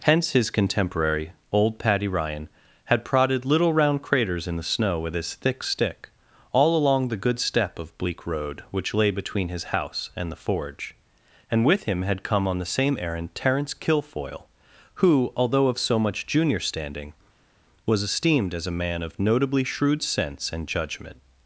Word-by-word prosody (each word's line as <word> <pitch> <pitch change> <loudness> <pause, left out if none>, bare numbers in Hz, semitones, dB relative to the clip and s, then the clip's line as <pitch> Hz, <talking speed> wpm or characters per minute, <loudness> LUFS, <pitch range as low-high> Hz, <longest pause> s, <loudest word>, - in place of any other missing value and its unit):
Hence 160 +2 +5
his 120 -4 +3
contemporary, 90 -6 0 0.2
old 110 +2 +3
Paddy 100 -3 +2
Ryan, 80 -5 -3 0.4
had 120 0 +2
prodded 130 -1 +2
little 160 +4 +4
round 145 -3 +3
craters 100 - 0
in 85 - -3
the 85 - -5
snow 90 0 0
with 80 0 -5
his 85 -1 -4
thick - - -2
stick - - -2 0.4
all 145 +6 +5
along 135 -4 +3
the 115 -5 -5
good 125 -1 +1
step 110 -8 0
of 80 0 -11
bleak 90 -2 -5
road 75 -3 -5
which 95 -2 -3
lay 105 0 +4
between 100 -1 -3
his 90 -1 -6
house - - -3
and 90 -2 -4
the 80 - -11
forge, - - -4 0.5
and 115 0 +3
with 190 +8 +4
him 95 -4 -1
had 95 0 -2
come 100 -2 +1
on 95 -1 -1
the 90 - -4
same 135 +9 +1
errand 85 -1 -5
Terence 140 +2 0
Kilfoyle, 150 -1 -3 0.5
who, 145 -10 +4
although 130 +2 +3
of 125 -1 0
so 120 -2 +2
much 105 -1 -1
junior 155 -1 +2
standing, 75 -1 -5 0.7
was 110 -2 +2
esteemed 105 - +2
as 85 +1 -5
a 85 -1 -4
man 85 -1 -2
of 80 - -9
notably 130 +6 +2
shrewd 145 +3 0
sense 70 0 -2
and 80 -2 -6
judgment. - - -5
105 Hz, 175 wpm, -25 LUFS, 85-135 Hz, 0.7 s, Hence